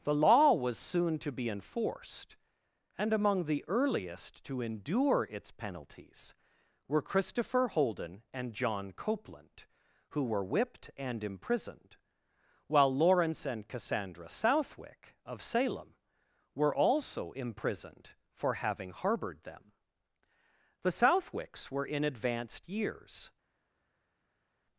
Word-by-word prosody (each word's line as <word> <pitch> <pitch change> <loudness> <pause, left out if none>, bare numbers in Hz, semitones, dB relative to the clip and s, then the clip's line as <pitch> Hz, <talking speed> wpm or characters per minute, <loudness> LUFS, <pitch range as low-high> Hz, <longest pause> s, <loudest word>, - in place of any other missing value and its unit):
The 150 - +2
law 235 - +9
was 125 -5 -1
soon 175 -3 0
to 145 - -4
be 125 -2 -3
enforced, 110 - -5 0.6
and 215 +1 +1
among 205 -4 +3
the 150 -1 0
earliest 185 - -1
to 130 -3 -4
endure 140 - +1
its - - -9
penalties - - -12 0.5
were 155 -2 +2
Christopher 240 +6 +1
Holden 110 - -1
and 125 -3 -5
John 100 -2 -2
Copeland, 215 - -6 0.4
who 150 - -1
were 110 -5 0
whipped 230 - -1
and 125 -5 -5
imprisoned, 105 - -4 0.7
while 140 -2 +6
Lawrence 165 +1 +4
and 115 -6 -4
Cassandra 95 -8 -5
Southwick, 270 - -1
of - - -10
Salem, 245 +3 -1 0.6
were 150 -1 +3
also 285 +2 +2
imprisoned 120 -5 -6 0.2
for - - -1
having 95 - -3
harbored 195 - -2
them. - - -16 1.1
The 185 - +2
Southwicks 360 - +2
were 140 +1 -1
in 150 0 -2
advanced 120 -2 -3
years 210 +4 -5
150 Hz, 110 wpm, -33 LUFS, -, 1.1 s, law